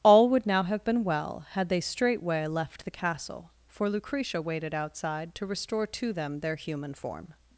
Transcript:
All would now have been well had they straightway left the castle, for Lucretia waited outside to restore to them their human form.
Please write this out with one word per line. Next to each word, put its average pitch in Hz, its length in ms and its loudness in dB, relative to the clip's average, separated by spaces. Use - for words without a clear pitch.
All 214 260 10
would 254 180 2
now 190 160 2
have 202 200 -2
been 233 200 2
well 156 480 -2
had 185 180 -2
they 175 120 2
straightway 170 680 -2
left 160 380 -4
the 185 60 -8
castle, - 600 -6
for - 200 -4
Lucretia 208 540 -4
waited 156 320 -4
outside 156 600 -6
to 208 100 -6
restore 208 400 -4
to 226 260 -6
them 147 280 -4
their 160 160 -2
human 143 400 -8
form. 95 400 -10